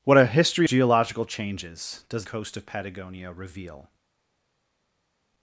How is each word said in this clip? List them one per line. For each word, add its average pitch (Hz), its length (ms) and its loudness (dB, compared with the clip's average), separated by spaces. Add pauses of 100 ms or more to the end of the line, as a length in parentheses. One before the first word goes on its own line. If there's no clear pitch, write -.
What 139 140 8
a 131 80 10
history 160 420 2
geological 117 580 2
changes 92 840 -10
does 107 160 -6
coast 107 320 -10
of 98 100 -12
Patagonia 92 680 -12
reveal! 85 560 -16 (1500)